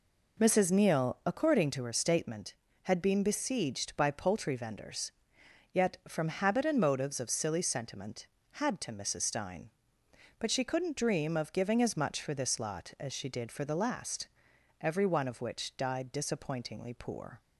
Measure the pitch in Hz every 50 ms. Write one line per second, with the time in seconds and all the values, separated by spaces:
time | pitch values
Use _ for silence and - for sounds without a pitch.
0 | _ _ _ _ _ _ _ - 220 220 - 220 202 165 185 202 208 196 160 135
1 | 127 127 - _ _ 175 - - - 320 311 233 156 143 - 135 123 117 113 -
2 | - - 170 170 - - 113 107 95 - - _ _ _ _ _ _ - 185 175
3 | 160 196 196 202 196 208 202 - - - 262 247 170 135 117 - - - - -
4 | 147 143 143 - - 180 208 220 - 165 135 117 120 113 107 - - - 143 -
5 | - - _ _ _ _ _ _ - - - - _ _ _ 185 185 180 - -
6 | _ - - - 160 160 - - 196 196 202 254 - - 302 254 175 143 139 127
7 | 131 143 143 - 123 - - - - 156 156 170 175 - - 131 113 - - 104
8 | 95 107 92 - - _ _ _ _ _ - - - 294 208 - - - 113 101
9 | 101 - 98 87 - - - 120 104 92 90 80 - - _ _ _ _ _ _
10 | _ _ - _ - - _ _ - 214 - - 247 - - 330 359 349 269 -
11 | 233 233 208 160 147 156 165 160 156 - - 185 190 190 220 240 240 220 - 160
12 | 147 110 - - - - 147 135 127 - - - 120 107 98 87 - - - -
13 | 143 135 - - - 131 - 127 117 113 - - 143 139 156 170 208 247 196 139
14 | - - - - - _ _ _ _ _ _ _ _ _ _ _ - 160 156 -
15 | 202 190 170 151 135 127 117 - 127 113 - - - - _ - 139 127 131 131
16 | 131 127 - 139 147 - 156 - - - 135 123 117 - 113 - 110 117 120 _
17 | - - - 55 - - - - _ _ _